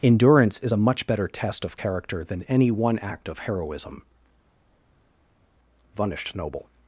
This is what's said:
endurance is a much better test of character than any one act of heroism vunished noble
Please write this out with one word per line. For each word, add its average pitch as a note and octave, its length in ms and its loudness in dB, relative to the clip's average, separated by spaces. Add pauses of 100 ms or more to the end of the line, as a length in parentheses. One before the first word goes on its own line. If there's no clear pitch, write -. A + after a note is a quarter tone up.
endurance B2 540 6
is A#2+ 160 -2
a A2+ 60 2
much A#2 300 0
better G#2 200 -2
test - 380 -6
of E2+ 120 -12
character F#2 480 -6
than F2 200 -8
any C3 280 2
one A2+ 280 0
act - 300 -10
of D#2+ 120 -10
heroism D#2 640 -8 (1900)
vunished G2+ 380 -4
noble D2 360 -8 (180)